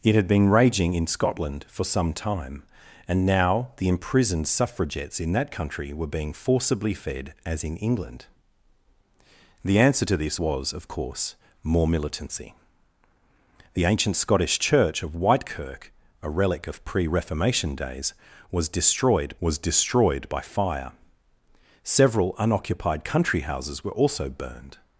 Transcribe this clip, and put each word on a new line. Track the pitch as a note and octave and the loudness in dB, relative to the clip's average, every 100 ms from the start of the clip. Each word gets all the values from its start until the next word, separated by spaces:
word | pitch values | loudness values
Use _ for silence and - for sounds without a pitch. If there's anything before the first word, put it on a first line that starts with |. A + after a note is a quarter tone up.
It | A2 | 6
had | G#2+ F#2 | 4 4
been | G2+ G2+ | 6 6
raging | G#2+ B2+ A2 E2+ | 6 6 4 0
in | F2 | 0
Scotland | E2 - D#3+ - D2+ C#2+ - | -2 0 -2 -2 -6 -6 -12
for | - | -6
some | F#2+ G#2 E2+ | -2 0 -2
time, | D2+ G#2+ G2 C2 C#2 - _ - - - | -4 -6 -6 -8 -14 -18 _ -20 -20 -2
and | F#2 | 2
now | F#2+ F#2+ F2+ G#2 B2+ - | 4 4 4 2 -2 -2
the | F#2 | 0
imprisoned | F2+ - C3 A2+ E2 D#2 | 0 2 2 2 0 -2
Suffragettes | - A#2+ - D#2 C#2+ C#2+ - | 0 -2 -2 -4 -4 -8 -6
in | E2 | -2
that | G2+ C#3+ | -2 -2
country | - D#2 - C#2+ | -6 -8 -6 -10
were | D2 D#2 | -8 -6
being | D#2 D2+ | -4 -6
forcibly | - - C3 - A#2 G#2+ | -6 0 0 2 -2 -2
fed | G2 - C2+ C#2 - | -4 -6 -8 -10 -12
as | - E2 | -6 -4
in | D#2+ D#2+ | -4 -4
England. | A2 A#2+ C#2 B1 - _ _ _ _ _ _ _ _ _ _ _ _ _ | -2 -2 -4 -12 -20 _ _ _ _ _ _ _ _ _ _ _ _ _
The | F#2 G2+ | 0 6
answer | C3 C#3 | 6 4
to | G2+ F2+ | 0 0
this | D2+ - | 0 -2
was, | D#2+ C2+ C#2 | -2 -2 -4
of | - - | -10 -10
course, | - B1+ B1 - - _ _ | -8 -6 -6 -8 -10 _ _
more | D#2+ E2 D#2+ | 0 2 4
militancy. | E2 D2+ - D2+ - - _ _ _ _ _ _ _ _ _ _ _ - | 2 -2 -8 -10 -10 -12 _ _ _ _ _ _ _ _ _ _ _ -8
The | - | 0
ancient | F2 G#2+ G#2+ | 2 2 0
Scottish | F#2 - G2 E2+ - | -2 2 2 2 0
church | - D3 F2 - | 2 4 2 -2
of | E2+ E2 | -8 -2
Whitekirk, | F#2+ B2+ - - C2+ C2+ - _ _ _ | 2 2 0 -12 -12 -14 -20 _ _ _
a | D#2 | -6
relic | D#2 G2 D2+ - | 0 0 0 -6
of | - | -10
pre | - G2+ E2 | -4 -2 0
Reformation | F2 - D2+ G2+ B2 D#2+ | 0 -2 0 0 0 -4
days, | C2+ C2+ C2 - - - - - | -6 -8 -6 -8 -10 -20 -20 -6
was | F2+ D#2+ | -2 -2
destroyed | F2 - - B2+ F#2+ C#2+ - | 2 2 4 2 2 0 -2
was | E2+ D2+ | -2 0
destroyed | E2 - - B2 G2+ C#2 - | 0 0 2 4 4 2 -4
by | C#2+ | -8
fire. | - - F#2+ C#2+ C2 - _ _ _ _ _ _ _ _ | -6 -4 -2 -4 -8 -16 _ _ _ _ _ _ _ _
Several | - - C3+ A2 F2+ - | 0 4 4 4 0 0
unoccupied | A2 G#2 - - E2+ D#2 | 0 0 -2 -4 -2 -4
country | - D#3 E3+ E2 | -2 0 2 0
houses | D2+ C2+ C#2+ C#2 | -2 -6 -6 -8
were | G2+ - | -6 0
also | C#3+ - C2+ | 0 0 -6
burned. | C2 C2 B1 C2+ - _ | -8 -12 -12 -18 -20 _